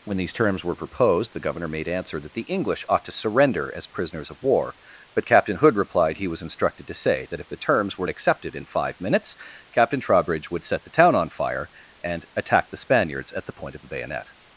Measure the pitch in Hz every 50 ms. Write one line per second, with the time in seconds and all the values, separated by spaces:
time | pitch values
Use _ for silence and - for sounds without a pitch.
0 | _ 107 101 92 90 82 - - 117 101 95 87 - 87 80 - 85 - - -
1 | 127 110 87 87 117 - - 80 78 78 67 76 85 80 78 78 78 82 87 92
2 | 90 - - 78 71 76 - 113 113 - 180 196 143 104 85 - - - 101 87
3 | - - - - - 110 104 127 143 139 101 80 69 65 - 82 - - - -
4 | 90 78 - 80 71 - 78 - - 135 123 85 64 62 - - - - - -
5 | - - - 113 - - 117 104 - - 98 90 147 156 120 101 90 - - 90
6 | 82 80 80 78 98 90 82 - 87 80 - - - 85 - - 76 - - -
7 | - 131 87 67 67 - - 76 78 - 87 - - - 147 117 101 98 - -
8 | 92 90 - - - 175 160 - - 82 - 71 71 - - 82 71 69 - -
9 | 87 101 160 214 - - - - - - - - - - - 123 120 - - 131
10 | - - 101 90 82 87 82 80 76 - 87 85 - - 98 82 - - - -
11 | 170 180 135 98 82 80 - - 76 64 64 67 73 - - - - - - -
12 | - 85 87 82 - - - 107 - - 117 92 - - - - - - 139 117
13 | 95 80 69 67 67 - - 95 - - - - 80 71 67 71 69 67 - 65
14 | 60 65 73 57 50 - - - - - -